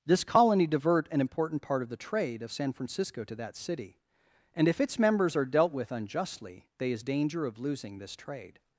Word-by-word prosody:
This 180 +4 +5
colony 220 -6 +6
divert 160 +1 +2
an 145 -3 +2
important 155 +3 -2
part 135 -2 -2
of 120 - -11
the 120 - -9
trade 165 - -3
of 115 - -10
San 140 -2 -3
Francisco 130 +1 -5
to 115 +2 -11
that 115 -2 -10
city, 100 - -8 0.6
and 160 -1 +4
if 165 +10 +2
its 280 - 0
members 215 -7 +4
are 140 -2 +2
dealt 155 +6 +4
with 125 -5 -6
unjustly 105 - -7
they 130 -1 -1
is 115 -2 -5
danger 145 +4 -1
of 115 -3 -8
losing 130 -8 -6
this 100 -1 -11
trade. - - -13
145 Hz, 205 wpm, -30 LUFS, 120-170 Hz, 0.6 s, colony